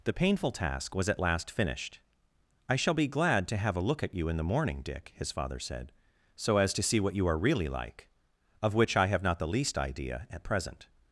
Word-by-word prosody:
The - - 0
painful 180 -4 +2
task 75 - -4
was 95 +2 0
at 105 - +1
last 85 -2 0
finished. - - -3 0.7
"I 125 - +3
shall 170 +6 +3
be 155 -2 +3
glad 140 - +3
to 105 -3 -2
have 100 -4 0
a 90 - -1
look 150 +4 0
at - - -4
you 80 -2 -2
in 80 - -1
the 80 +1 -2
morning, 70 - 0
Dick," - - -10
his - - -4
father 65 -1 -6
said, 60 0 -8 0.4
"so 105 - +2
as 100 -1 +4
to 105 - -1
see 115 +3 +4
what 100 -1 -1
you 95 -3 +2
are 80 -2 +2
really 80 - +2
like; 65 -3 -8 0.5
of 110 -1 +1
which 115 0 +4
I 95 -1 +6
have 95 -2 +1
not 85 -3 +1
the 80 +4 -3
least 135 +3 +1
idea, 65 -2 -5
at - - -13
present. - - -4
95 Hz, 230 wpm, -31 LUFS, 80-110 Hz, 0.7 s, I